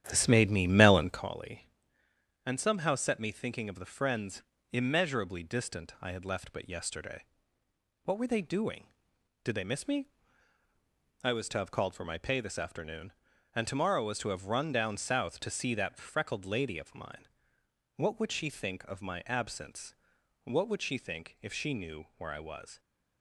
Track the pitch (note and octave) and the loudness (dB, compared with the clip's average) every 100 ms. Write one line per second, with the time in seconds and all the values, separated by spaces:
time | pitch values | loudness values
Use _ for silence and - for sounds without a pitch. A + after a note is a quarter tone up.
0 | - - - A2+ G2+ G#2 F2+ G2 G#2+ F#2 | 0 0 8 8 8 4 6 12 12 12
1 | E2 - - - - - - _ _ _ | 6 -4 -8 -8 -12 -14 -20 _ _ _
2 | _ _ _ _ C3 B2+ G#3+ G#3+ D#3 C3+ | _ _ _ _ -4 0 0 2 2 2
3 | - B2 A2 - B2 A2+ G#2+ F#2+ A2+ - | 0 0 -2 -4 -6 -4 -6 -8 -12 -2
4 | C#3 A#2 G2 - _ _ _ B2 B2+ D#3 | 0 0 -4 -10 _ _ _ -2 2 2
5 | F3+ C3 F#2 F2+ E2+ B2 - F2 D#2+ - | 2 0 -2 -6 -4 -4 -4 -8 -10 -10
6 | F#2 F2+ F#2+ F#2 - - - E2+ - D#2+ | -8 -6 -4 -6 -6 -12 -8 -8 -6 -8
7 | - - - _ _ _ _ _ _ _ | -10 -14 -16 _ _ _ _ _ _ _
8 | - G3+ A#3+ A3+ E3 F#3 G#3+ - - _ | -4 -2 0 -2 0 -2 -2 -6 -16 _
9 | _ _ _ _ - G#2+ F#2 B2+ - C#4+ | _ _ _ _ -4 -2 -2 -4 0 -2
10 | C4+ _ _ _ _ _ _ _ _ _ | -2 _ _ _ _ _ _ _ _ _
11 | _ _ B2+ A#2 G#2 A2 F#2+ - F#2+ - | _ _ 0 0 -2 -2 0 0 0 -2
12 | E2+ E2 - C3 G#2 - E2 - D#2+ D#2+ | -6 -4 0 0 -2 -6 -6 -6 -10 -10
13 | F2+ _ _ _ _ A#2 A2+ C3+ F3 F3 | -12 _ _ _ _ -4 -2 0 2 2
14 | G#2+ G#2 G#2+ F#2 G2 A#2+ D#3 B2 A2 G2+ | 0 -4 -4 -4 -2 -2 0 0 -2 -4
15 | - B2+ F2 - - - B2+ G#2+ F#2+ - | -2 -2 -2 -6 -8 -4 -2 -2 -2 -6
16 | - D#3 D#3 G#2+ F#2+ A2 C#3 E2 C#2 - | -6 -6 -4 -6 -2 -2 -2 -6 -10 -14
17 | - - - _ _ _ _ _ _ - | -16 -16 -20 _ _ _ _ _ _ -2
18 | F#3 G#3+ A3 - D#3 - G2+ F#2 - F#2+ | -2 -2 -4 -4 -6 -6 -6 -6 -10 -8
19 | G2 F2 - B2 G#2+ - D2+ - - _ | -6 -8 -4 -4 -4 -8 -12 -14 -16 _
20 | _ _ _ _ - C3 A3 G3+ - C3 | _ _ _ _ -2 0 0 -4 -4 -4
21 | - E2 E2 - G#2 - D3+ B2 E2+ D#2 | -4 -8 -10 -14 -10 -6 -4 -4 -6 -10
22 | - _ E2 D2 D#2 D2+ - - _ _ | -14 _ -8 -8 -10 -12 -14 -20 _ _
23 | _ _ | _ _